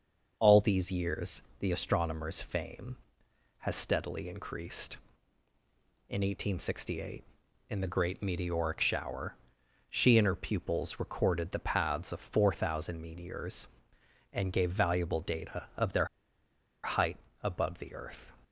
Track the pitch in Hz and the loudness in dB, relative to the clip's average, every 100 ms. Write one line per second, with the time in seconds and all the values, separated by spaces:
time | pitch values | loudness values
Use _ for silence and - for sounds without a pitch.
0 | _ _ _ _ 107 104 107 95 90 92 | _ _ _ _ 8 10 8 2 2 2
1 | 85 80 - - - - 98 87 - 92 | 0 -2 -2 -2 -4 -4 0 0 2 2
2 | 82 78 78 - - 85 78 - 127 127 | 2 -2 -2 -4 -2 -6 -6 -10 -10 -12
3 | - _ _ _ _ _ - 104 - 90 | -16 _ _ _ _ _ 0 2 4 2
4 | 85 87 90 95 - 82 87 - - - | 0 -6 -8 -8 -8 -8 -6 -6 -6 -8
5 | - _ _ _ _ _ _ _ _ _ | -16 _ _ _ _ _ _ _ _ _
6 | _ 104 98 98 104 92 - - - 82 | _ 0 0 0 -2 0 0 -2 -4 -6
7 | 92 104 - _ _ _ _ 104 92 92 | -6 -10 -14 _ _ _ _ -4 0 0
8 | 90 92 98 87 87 85 82 78 - 76 | 0 0 -2 -2 -2 0 -2 0 -2 -2
9 | 65 65 82 - - _ _ _ _ - | -4 -8 -8 -12 -20 _ _ _ _ 2
10 | 131 113 104 92 - 98 - 85 80 - | 6 6 6 0 -2 -4 -2 -2 -2 -4
11 | - - 101 85 85 - - 95 80 76 | -6 0 2 2 -2 -4 -2 0 0 -2
12 | - 87 - 110 104 - 85 80 80 82 | -4 -10 -2 4 4 2 -2 -2 -4 -6
13 | 82 82 87 85 82 - - - _ _ | -10 -10 -10 -8 -2 -2 -4 -12 _ _
14 | _ _ _ 123 95 95 90 95 90 90 | _ _ _ -2 0 2 2 2 2 2
15 | 87 85 78 80 - 82 - - 110 92 | 0 -2 -2 -6 -6 -10 -10 -4 0 0
16 | 82 _ _ _ _ _ _ _ - - | -2 _ _ _ _ _ _ _ -4 0
17 | 85 - - _ 101 87 82 87 - - | 0 -2 -18 _ -4 -2 -4 -4 -10 -10
18 | - - - - - | -12 -14 -18 -20 -20